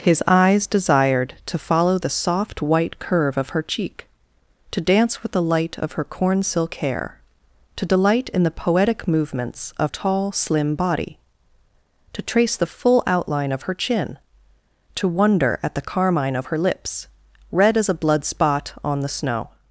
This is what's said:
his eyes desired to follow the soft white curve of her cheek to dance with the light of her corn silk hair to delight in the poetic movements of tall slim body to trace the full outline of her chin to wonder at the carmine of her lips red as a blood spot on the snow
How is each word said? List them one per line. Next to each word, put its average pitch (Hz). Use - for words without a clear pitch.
his 165
eyes 185
desired 135
to -
follow 175
the 147
soft 185
white 160
curve 151
of 135
her 160
cheek -
to 180
dance 202
with -
the 180
light 165
of -
her 156
corn 190
silk 165
hair -
to -
delight 202
in 180
the 165
poetic 190
movements 151
of 151
tall 196
slim 151
body 175
to -
trace 233
the 170
full -
outline 147
of 135
her 185
chin 190
to -
wonder 175
at 151
the -
carmine 165
of 131
her 156
lips -
red 202
as 220
a 180
blood 151
spot 143
on 143
the 139
snow 120